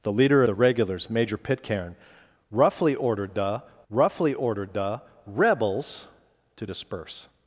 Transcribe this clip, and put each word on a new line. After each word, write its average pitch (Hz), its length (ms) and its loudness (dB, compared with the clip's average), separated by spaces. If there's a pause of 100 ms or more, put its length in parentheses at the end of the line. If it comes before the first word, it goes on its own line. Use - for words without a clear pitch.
The 107 80 -2
leader 135 340 4
the 107 100 0
regulars, 110 560 0
Major 113 260 0
Pitcairn, 98 580 -4 (560)
roughly 147 440 2
ordered 101 400 -2
the 101 280 -2 (260)
roughly 143 440 2
ordered 101 400 -4
the" 101 280 -4 (260)
rebels" 117 840 0 (480)
to 107 100 -10
disperse. - 640 -10 (180)